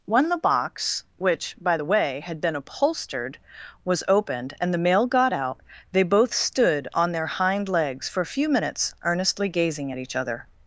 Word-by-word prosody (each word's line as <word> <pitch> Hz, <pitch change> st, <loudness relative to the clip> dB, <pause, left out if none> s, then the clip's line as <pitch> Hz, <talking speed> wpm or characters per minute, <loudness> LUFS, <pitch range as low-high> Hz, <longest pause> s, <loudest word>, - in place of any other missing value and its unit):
When 250 Hz, +9 st, +3 dB
the 350 Hz, -, +1 dB
box, 325 Hz, -, 0 dB
which, -, -, -1 dB
by 175 Hz, -2 st, +2 dB
the 150 Hz, -, -4 dB
way, 145 Hz, -6 st, +1 dB
had 165 Hz, -2 st, -8 dB
been 165 Hz, -3 st, -1 dB
upholstered, 285 Hz, -, -3 dB, 0.5 s
was 180 Hz, -1 st, 0 dB
opened 145 Hz, -10 st, +1 dB
and 180 Hz, 0 st, -1 dB
the 175 Hz, -, 0 dB
male 180 Hz, +6 st, +4 dB
got 255 Hz, 0 st, +3 dB
out, 130 Hz, -1 st, -3 dB, 0.3 s
they 190 Hz, 0 st, +5 dB
both 210 Hz, +6 st, +4 dB
stood 155 Hz, -, +2 dB
on 170 Hz, +1 st, +2 dB
their 160 Hz, -1 st, -2 dB
hind 190 Hz, +3 st, 0 dB
legs 150 Hz, -8 st, -1 dB
for 185 Hz, -, -2 dB
a 175 Hz, -, -8 dB
few 290 Hz, +3 st, +1 dB
minutes 260 Hz, -7 st, 0 dB
earnestly 185 Hz, +4 st, +1 dB
gazing 160 Hz, -6 st, -1 dB
at 130 Hz, -, -7 dB
each 130 Hz, 0 st, -8 dB
other. 120 Hz, -3 st, -4 dB
175 Hz, 185 wpm, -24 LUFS, 150-205 Hz, 0.5 s, they